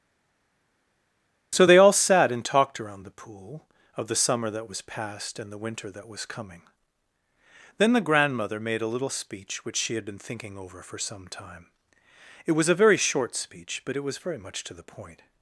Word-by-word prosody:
So 185 -1 +6
they 180 0 +10
all 200 +2 +10
sat 180 -9 +4
and 120 -1 -6
talked 135 0 0
around 100 -3 -13
the 100 - -21
pool, 115 +8 -19 0.3
of - - -8
the - - -5
summer 115 -2 +1
that 110 0 -10
was 95 - -8
past 105 -2 -10
and 105 -3 -13
the 105 - -14
winter 110 -1 -10
that 100 +4 -18
was 105 -3 -10
coming. 95 -8 -15 1.1
Then 210 +4 +3
the 245 - +3
grandmother 145 - 0
made 110 0 -5
a 110 - -4
little 125 +4 -5
speech 95 0 -9
which - - -11
she - - -1
had 110 -2 -7
been 100 -2 -13
thinking 110 -2 -13
over 90 -1 -17
for 80 - -16
some 95 -2 -9
time. 90 -3 -17 0.8
It 165 - +1
was 165 +2 +1
a - - +5
very 220 +3 +6
short - - -1
speech; 85 0 -8
but 130 +1 -7
it 140 - -6
was 135 -2 -6
very - - -9
much - - -11
to - - -13
the - - -21
point. - - -21
115 Hz, 200 wpm, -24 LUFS, 100-140 Hz, 1.1 s, they